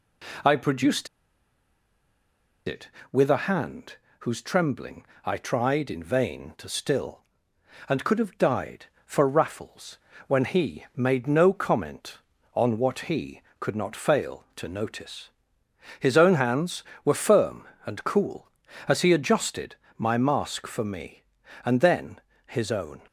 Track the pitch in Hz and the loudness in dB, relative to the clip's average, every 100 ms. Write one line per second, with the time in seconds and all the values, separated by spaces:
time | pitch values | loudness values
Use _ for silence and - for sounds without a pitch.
0 | _ _ - - 143 147 151 131 285 - | _ _ -18 0 2 2 0 2 0 0
1 | - _ _ _ _ _ _ _ _ _ | -8 _ _ _ _ _ _ _ _ _
2 | _ _ _ _ _ _ - - - - | _ _ _ _ _ _ -10 -10 -16 -20
3 | - 127 139 135 - 185 82 - - - | -4 2 4 2 2 -2 -4 -10 -18 -20
4 | _ _ 123 113 - 185 160 117 64 73 | _ _ -6 -6 0 0 0 -4 -10 -16
5 | _ - - 101 - 123 123 147 135 85 | _ -10 -6 -6 -4 -2 0 0 -4 -8
6 | 85 127 110 64 69 - - - - 131 | -2 -2 -2 -6 -16 -16 -12 -8 -2 -2
7 | 73 - _ _ _ _ _ - - 139 | -4 -14 _ _ _ _ _ -20 -4 -2
8 | - 220 214 _ 165 113 82 - - _ | 0 0 -2 _ 0 0 -6 -14 -20 _
9 | _ - 139 147 143 - - - - - | _ 2 4 4 0 -6 -18 -20 -20 -20
10 | _ - - 135 127 190 131 76 - - | _ -20 -2 0 2 0 -2 -6 -14 -4
11 | 123 131 120 147 185 190 - 143 76 67 | 0 0 2 4 4 4 -2 -2 -2 -12
12 | - - _ _ _ - 120 107 131 - | -18 -20 _ _ _ 0 0 2 -2 -2
13 | - 151 69 69 _ _ - 104 98 - | -4 -4 -6 -14 _ _ -6 -4 -6 -4
14 | - 143 73 65 _ - 82 95 110 - | 2 2 0 -12 _ -14 -10 -8 -8 -10
15 | - - - _ _ _ _ _ - - | -16 -18 -20 _ _ _ _ _ -20 -2
16 | 139 120 180 165 123 127 175 - - - | 2 6 6 6 2 0 -2 -8 -14 -4
17 | - 139 - 208 82 60 - _ - 104 | -2 0 4 4 4 -6 -20 _ -10 -8
18 | - - 92 - _ _ _ - - 139 | -2 0 0 -8 _ _ _ -12 -2 2
19 | 180 165 - - - - 67 - _ - | 4 4 4 0 0 -8 -12 -16 _ -4
20 | 110 117 135 131 87 - - - 104 92 | 0 2 2 0 -2 -10 -10 -8 -6 -8
21 | 65 _ _ _ - - 120 123 175 160 | -12 _ _ _ -20 -8 0 4 4 4
22 | - - _ _ _ 123 104 107 78 67 | -4 -18 _ _ _ -6 -2 -4 -6 -14
23 | - | -20